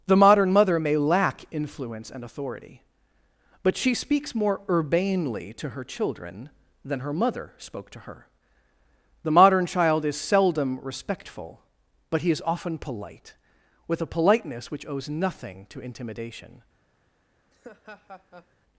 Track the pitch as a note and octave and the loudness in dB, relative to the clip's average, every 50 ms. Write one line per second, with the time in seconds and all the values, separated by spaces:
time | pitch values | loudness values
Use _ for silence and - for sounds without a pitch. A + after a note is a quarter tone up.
0 | _ - F#3+ G3 G3 G3 G#3 G#3 G3 F#3 F#3+ G3+ G#3 F#3 E3+ E3 D#3+ D3+ D3+ D3+ | _ 6 6 8 10 8 8 8 6 4 6 6 6 6 2 0 2 2 2 2
1 | C#3+ D3 E3 F#3+ F#3+ C#3+ - - - _ - D3+ D3+ C#3+ - - C3+ A#2 A2+ A2 | 4 2 2 2 2 0 -2 -6 -16 _ -6 -6 -6 -6 -6 -10 -8 -8 -8 -10
2 | A2 - - C3 A#2+ A#2 - - C#3 C3 A#2 - - - - - _ _ _ _ | -12 -14 -14 -14 -14 -12 -10 -8 -8 -8 -8 -10 -14 -18 -20 -20 _ _ _ _
3 | _ _ _ _ _ _ _ _ _ _ _ _ - F#3+ F3+ - - B3+ A#3+ - | _ _ _ _ _ _ _ _ _ _ _ _ -2 0 0 2 -2 0 0 -2
4 | - - C#4+ C#4+ D4 - - A3+ G#3 G#3 G3 - - - F3+ E3+ D#3 C#3+ E3+ F3 | -2 -2 -2 -2 -2 -4 -4 -2 0 0 0 -2 -2 0 0 0 2 2 0 0
5 | F#3+ G3 F#3+ F#3 E3+ C3+ A2 F#2+ E2+ G2 A2+ - - C3 G#2+ C3+ B2+ - - - | 2 2 0 0 0 -2 -4 -6 -8 -10 -10 -10 -10 -8 -8 -10 -12 -10 -6 -4
6 | A3+ E3 G#2+ - F2+ F2 F#2 G2 B2+ D3+ _ _ _ _ _ _ _ C3+ C#3+ B2+ | -4 -4 -4 -6 -12 -12 -12 -14 -16 -16 _ _ _ _ _ _ _ -8 -8 -6
7 | C3 D3 D3 E3 A3 B3+ - - D2+ - - _ - - - G2+ G2+ - - A2+ | -6 -6 -4 -2 -2 -2 -2 -6 -12 -12 -16 _ -20 -14 -12 -14 -14 -12 -18 -18
8 | - - F2 - - _ _ _ _ _ _ _ _ _ _ _ _ _ _ _ | -16 -16 -18 -18 -20 _ _ _ _ _ _ _ _ _ _ _ _ _ _ _
9 | _ _ _ _ - D#3+ D3+ E3+ F#3 G3 F#3+ F#3 F3+ F3 - F#3 E3+ D#3+ D#3 D#3 | _ _ _ _ -4 4 8 10 10 10 8 4 0 0 0 2 2 4 2 2
10 | D3+ D3+ C#3+ - - - G#3 G3 G3 F#3 D#3+ D#3 C#3 C3 C3 B2+ - C3+ B2+ - | 0 -2 -4 -4 -2 2 4 4 4 4 2 0 -2 -2 -4 -6 -8 -10 -10 -10
11 | - - F#3+ - - - - - E2 - - - _ _ _ _ _ _ _ _ | -8 -8 -8 -8 -8 -16 -14 -12 -14 -14 -16 -20 _ _ _ _ _ _ _ _
12 | _ _ - D#3 C#3 F3 D#3 C#3 - E3 E3+ D#3+ - F3+ E3 - - D3+ B2 G#2 | _ _ -4 0 2 0 0 0 0 -2 -2 -2 -4 -6 -6 -6 -6 -8 -8 -8
13 | G#2 E2+ E2 - _ - - _ _ _ _ _ _ _ _ _ _ - E3 E3 | -10 -12 -14 -18 _ -20 -20 _ _ _ _ _ _ _ _ _ _ -4 -2 -2
14 | E3+ - - E3+ E3 F#3 A3 A#3+ A3+ D#3+ B2 A#2+ - - D#3 C#3 - - C#3+ C#3 | -2 -4 -2 2 4 4 4 4 0 -8 -10 -10 -10 -10 -10 -10 -8 -8 -8 -8
15 | C3 D3+ D3+ D#3 F#3 F#3 - - - G#2 F#2 F#2+ G2 _ - C#3+ - B2 A#2+ - | -6 -6 -4 -4 -4 -4 -4 -8 -14 -14 -14 -14 -18 _ -16 -14 -14 -14 -12 -10
16 | B2 A2+ G#2+ A2 A#2 A#2 A#2 - - - - - _ _ _ _ _ _ _ _ | -12 -10 -8 -10 -10 -12 -12 -16 -18 -20 -20 -20 _ _ _ _ _ _ _ _
17 | _ _ _ _ _ _ _ _ _ _ _ _ _ B3 G#3+ _ _ A3 G#3 G3 | _ _ _ _ _ _ _ _ _ _ _ _ _ -20 -20 _ _ -20 -20 _
18 | _ _ G3 F#3 _ _ - - _ _ _ _ _ _ _ | _ _ -20 -20 _ _ -20 -20 _ _ _ _ _ _ _